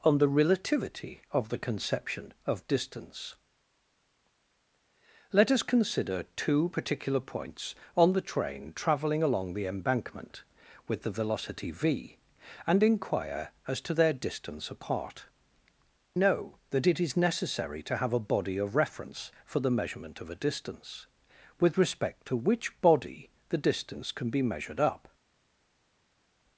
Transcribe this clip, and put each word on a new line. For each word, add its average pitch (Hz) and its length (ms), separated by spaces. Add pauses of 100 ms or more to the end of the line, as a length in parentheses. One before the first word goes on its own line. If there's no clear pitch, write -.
ON 147 140
THE 143 120
RELATIVITY 165 1000
OF 113 200
THE 120 100
CONCEPTION - 720 (140)
OF 110 200
DISTANCE - 680 (2000)
Let 208 200
us 262 100
consider 98 640 (120)
two 151 340
particular 135 520
points - 560 (220)
on 180 160
the 185 80
train 139 500
travelling 151 500
along 95 340
the 101 100
embankment 98 760 (440)
with 110 140
the 110 100
velocity 104 600
v, 92 460 (480)
and 190 160
inquire 82 680 (160)
as 135 140
to - 120
their 160 200
distance - 580
apart. - 540 (880)
Know 180 460 (100)
that 131 180
it 170 140
is 165 160
necessary 139 680
to 123 140
have 120 160
a 120 80
body 98 360
of 101 200
reference - 560 (120)
for - 140
the 127 120
measurement 80 500
of 82 80
a 82 120
distance, - 680 (520)
with 170 180
respect - 520
to 127 80
which 185 440
body 151 500 (180)
the 160 80
distance - 560
can 120 180
be 139 120
measured 95 360
up. - 300 (1500)